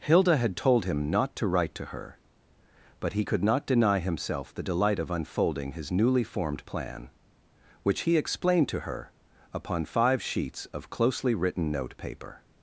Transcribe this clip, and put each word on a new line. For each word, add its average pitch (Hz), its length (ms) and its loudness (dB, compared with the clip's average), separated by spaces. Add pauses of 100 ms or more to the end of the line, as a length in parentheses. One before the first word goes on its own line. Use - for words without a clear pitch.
Hilda 170 360 4
had 117 200 0
told 123 280 4
him 73 260 0
not 113 240 0
to - 100 -2
write 87 300 0
to 78 100 -8
her; 52 340 -12 (800)
but 85 140 -2
he 104 100 2
could 98 220 0
not 117 240 2
deny 110 320 4
himself 82 560 -4
the 87 80 -6
delight 95 340 2
of 80 140 -4
unfolding 78 600 -2
his 76 180 -8
newly 120 320 2
formed 78 420 -4
plan, 60 460 -8 (720)
which - 180 0
he 170 160 2
explained 180 520 2
to 80 120 -4
her 60 320 -8 (380)
upon 85 340 -4
five 120 380 2
sheets - 440 -6
of - 220 -10
closely 123 460 0
written 87 340 0
note 67 280 -4
paper. - 480 -12 (180)